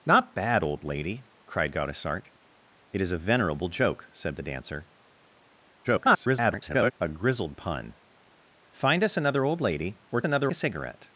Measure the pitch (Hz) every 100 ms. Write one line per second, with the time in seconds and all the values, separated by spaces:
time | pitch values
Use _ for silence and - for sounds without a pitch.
0 | 151 220 247 - 107 113 76 73 73 71
1 | 78 120 - _ - 95 78 76 71 73
2 | - 80 - _ _ _ _ _ _ 98
3 | 90 87 87 123 92 73 87 82 117 69
4 | - - 82 73 71 67 - 73 - _
5 | _ _ _ _ _ _ _ _ - 110
6 | 262 214 127 127 113 98 - 131 82 _
7 | 85 78 113 120 82 71 92 71 57 -
8 | _ _ _ _ _ _ _ - 135 170
9 | 208 - 147 139 135 170 110 76 85 -
10 | _ 120 151 143 135 - 151 85 62 -
11 | -